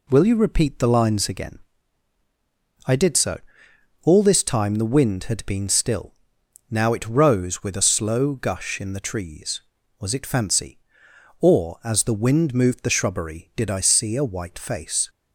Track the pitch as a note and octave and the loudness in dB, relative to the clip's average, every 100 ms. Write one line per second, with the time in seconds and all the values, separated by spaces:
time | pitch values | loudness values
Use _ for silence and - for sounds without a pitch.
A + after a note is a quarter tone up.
0 | _ C3 G3+ A#3 G#3 - D3 - A#2+ A#2+ | _ 4 4 2 2 2 2 2 2 4
1 | A2+ G#2+ - F#2+ - - _ _ _ _ | 2 0 -4 -6 -12 -14 _ _ _ _
2 | _ _ _ _ _ _ _ _ - C3+ | _ _ _ _ _ _ _ _ -2 2
3 | F3+ - - E2 - _ _ _ _ _ | 2 2 -2 -6 -14 _ _ _ _ _
4 | - F#3+ G#3 F#3 - A#2 G#2 G#2+ A2+ C#3 | 4 6 6 2 0 0 0 0 2 2
5 | B2 F#2+ - A2+ - G2 G2 - - G2+ | 2 0 -6 -6 -4 -6 -2 -2 0 -4
6 | - _ _ _ _ _ _ A2 A2+ A2 | -6 _ _ _ _ _ _ 0 0 0
7 | A2+ A#2 D#3 G2+ F2+ - G2+ G2 - - | -2 4 4 4 -2 -6 -8 -2 0 0
8 | G#2+ A#2 C#3+ C3+ A2+ F2+ - - G2 G2 | -2 0 -2 -4 -6 -6 -8 -8 -8 -8
9 | - A#2 F2 D2+ - - _ _ _ _ | -6 -8 -8 -12 -10 -12 _ _ _ _
10 | G2 C3 - C3+ G2 - C2+ _ _ _ | -6 -6 -2 -2 0 -2 -4 _ _ _
11 | _ - _ _ E3+ C#3 E2 - A#2 A2 | _ -20 _ _ 4 4 0 -10 -4 -2
12 | - G#2+ A#2+ D3+ E3 B2 B2+ A#2+ B2 - | -2 0 2 2 2 2 2 0 -2 -2
13 | A2 F#2 E2 D#2+ _ - G#2+ F#2+ - - | -2 -4 -10 -12 _ -6 -4 -2 0 0
14 | A2 A#2+ C#3 F2+ F2 - - G2+ D2+ - | 0 -4 -4 -6 -10 -12 -8 -10 -6 -6
15 | - _ _ | -6 _ _